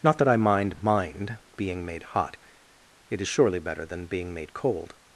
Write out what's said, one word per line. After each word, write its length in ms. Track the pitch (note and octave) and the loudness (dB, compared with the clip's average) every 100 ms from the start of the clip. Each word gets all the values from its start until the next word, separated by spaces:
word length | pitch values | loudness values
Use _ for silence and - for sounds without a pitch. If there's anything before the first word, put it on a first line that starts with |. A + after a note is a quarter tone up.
Not 140 | D#3 D#3 | 4 4
that 100 | C#3 | 4
I 80 | |
mind 460 | A#2 G#2+ G2 G2+ D#2+ | 6 6 4 2 0
mind 560 | G#2+ G#2 F#2 G2+ G2+ A2 _ | 2 2 0 -6 -8 -10 _
being 300 | - G2 F2+ | -8 -6 -6
made 160 | F2 E2 | -8 -10
hot; 340 | - G2+ D#2+ - - - _ _ _ _ _ | -4 -4 -4 -8 -20 -20 _ _ _ _ _
it 100 | G2 | -6
is 60 | G2 | -2
surely 320 | - A#2+ F2+ | 4 4 2
better 260 | E2 D#2+ | -4 -8
than 220 | E2 F2+ E2+ | -8 -10 -6
being 260 | F#2 F2+ | -6 -6
made 180 | E2+ D#2 | -10 -10
cold. 440 | - C3+ F2+ E2 - _ | -4 -4 -4 -8 -18 _